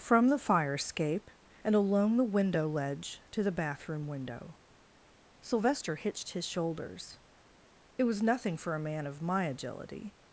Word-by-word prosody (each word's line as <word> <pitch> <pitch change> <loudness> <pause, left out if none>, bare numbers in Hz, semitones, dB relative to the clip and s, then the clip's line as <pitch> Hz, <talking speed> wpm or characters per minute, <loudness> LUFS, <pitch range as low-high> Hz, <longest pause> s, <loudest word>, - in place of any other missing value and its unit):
"From 235 +1 +7
the 290 +1 +4
fire 155 - +3
escape 160 +5 -2 0.3
and 215 0 +4
along 205 +2 +5
the 255 - +5
window 195 -7 +2
ledge 145 +1 -4
to 215 - -1
the 200 - +2
bathroom 150 -2 -4
window." 140 +3 -9 0.8
Sylvester 240 - +1
hitched 205 +6 -4
his 175 -3 -4
shoulders. 165 -3 -5 0.8
"It - - +5
was 225 -3 +1
nothing 225 -7 +2
for 165 0 -4
a 155 - -2
man 155 -1 -4
of 140 +2 -9
my 185 +3 +1
agility." 170 - -8
175 Hz, 150 wpm, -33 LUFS, 155-210 Hz, 0.8 s, From